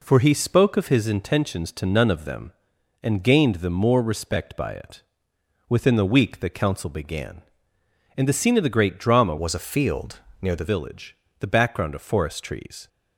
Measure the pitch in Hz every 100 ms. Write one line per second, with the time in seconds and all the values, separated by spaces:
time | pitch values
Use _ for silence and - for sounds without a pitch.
0 | - 131 143 143 - 180 196 208 - 131
1 | 110 104 - 151 151 90 85 - 92 104
2 | 117 80 76 60 64 _ _ _ _ _
3 | 113 104 92 143 139 92 87 87 110 127
4 | 113 107 - 98 - - 55 50 50 -
5 | _ _ _ _ _ _ _ 120 135 117
6 | 95 131 110 - 90 - 101 95 85 76
7 | 76 78 57 80 _ _ _ _ _ _
8 | _ - 135 135 233 240 151 110 101 92
9 | 117 120 104 76 82 85 - 147 127 71
10 | - - - - 95 82 87 98 65 -
11 | - _ _ _ 104 113 120 - 80 69
12 | - 107 73 - - 60 - - - _
13 | _